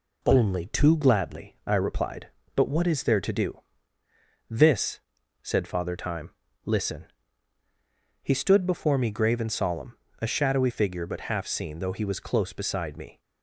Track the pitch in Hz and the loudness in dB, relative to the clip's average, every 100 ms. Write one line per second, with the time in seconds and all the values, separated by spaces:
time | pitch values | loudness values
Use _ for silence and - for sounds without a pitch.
0 | _ _ - 131 107 92 90 - 143 160 | _ _ 4 4 4 -2 -4 4 4 6
1 | 139 104 82 87 92 _ - 101 95 - | 4 2 -2 -8 -14 _ 0 0 2 0
2 | 60 - - _ _ - 131 147 175 156 | -2 -6 -16 _ _ 0 0 2 0 0
3 | - 107 101 101 92 - _ _ _ _ | 2 0 0 -2 -4 -4 _ _ _ _
4 | _ _ _ _ _ 113 156 117 - - | _ _ _ _ _ 6 6 6 -4 -10
5 | _ _ _ _ - 98 90 90 87 87 | _ _ _ _ -2 -2 0 -4 -4 -6
6 | 90 85 80 _ _ _ - 107 - 76 | -6 -8 -10 _ _ _ -2 -2 -2 -10
7 | - _ _ _ _ _ _ _ _ _ | -14 _ _ _ _ _ _ _ _ _
8 | _ _ - 135 - 190 180 170 156 139 | _ _ -2 0 4 2 2 -2 0 0
9 | 120 107 110 117 113 - 92 82 67 - | 0 0 0 0 -2 -2 -2 -2 -8 -16
10 | _ _ 113 - 135 135 127 - 101 87 | _ _ -6 -2 0 2 0 2 -2 0
11 | 85 95 - 104 - - 87 78 92 92 | -6 -6 -4 -6 -4 -8 -6 -4 -4 -2
12 | 101 95 - 117 95 - - 95 82 78 | -4 -4 -2 -2 -2 -6 -6 -4 -6 -8
13 | 69 - _ _ | -14 -16 _ _